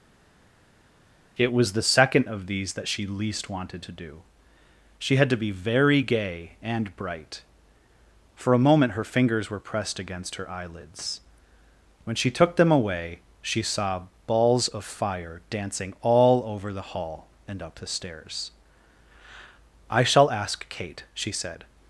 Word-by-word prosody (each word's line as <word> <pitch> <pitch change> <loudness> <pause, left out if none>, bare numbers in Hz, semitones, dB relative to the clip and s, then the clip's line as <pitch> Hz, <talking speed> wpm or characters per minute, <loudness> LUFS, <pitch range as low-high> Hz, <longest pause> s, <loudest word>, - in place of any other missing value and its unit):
It 120 0 +3
was 120 -5 +3
the 110 0 -1
second 130 +1 +6
of 100 -5 -9
these 95 -2 -4
that - - -8
she 105 - -2
least 105 +2 -5
wanted 95 -2 -9
to 95 - -12
do. 85 -2 -16 0.8
She 135 - +1
had 140 0 +5
to 130 - +2
be 110 -1 -3
very 130 +9 +4
gay 95 -10 -2
and 110 -4 -4
bright... 85 -6 -10 0.9
For 125 0 +3
a 125 +3 +5
moment 145 -6 +6
her 110 -1 -4
fingers 115 -5 +1
were 100 -2 -8
pressed 105 -1 -5
against 90 -1 -9
her 95 -1 -10
eyelids. 90 -2 -9 0.8
When 115 0 -6
she 130 - +2
took 175 +8 +3
them 170 -2 +7
away 90 - 0 0.2
she 115 - -2
saw 95 -4 -2 0.3
balls 120 +1 +4
of 105 -2 -3
fire 85 -4 -6
dancing 100 -3 -6
all 125 +1 +6
over 105 -1 -8
the 95 0 -11
hall 80 -1 -9 0.2
and 100 -2 -10
up 85 -2 -14
the - - -13
stairs. - - -7 1.4
'I 125 +3 +4
shall 140 +3 +7
ask 105 -1 -4
Kate,' - - -10
she - - -4
said. - - -6
105 Hz, 150 wpm, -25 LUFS, 95-120 Hz, 1.4 s, them